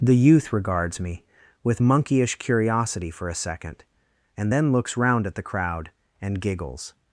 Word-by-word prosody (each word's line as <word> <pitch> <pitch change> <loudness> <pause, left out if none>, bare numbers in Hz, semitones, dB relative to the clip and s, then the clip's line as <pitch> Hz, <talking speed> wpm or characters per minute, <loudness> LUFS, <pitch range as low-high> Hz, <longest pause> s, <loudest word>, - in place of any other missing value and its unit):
The 125 +1 +6
youth 145 +5 +6
regards 90 -5 -2
me 90 -2 -8 0.4
with 120 0 0
monkeyish 130 -1 +3
curiosity 115 -7 0
for 90 +2 -10
a 85 - -6
second, 80 -2 -7 0.5
and 105 +2 -1
then 145 +2 +2
looks 125 -1 0
round 120 -2 +2
at 100 - -8
the - - -7
crowd 85 -4 -5 0.3
and 100 -1 -5
giggles. 90 -10 -7
105 Hz, 160 wpm, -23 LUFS, 90-125 Hz, 0.5 s, The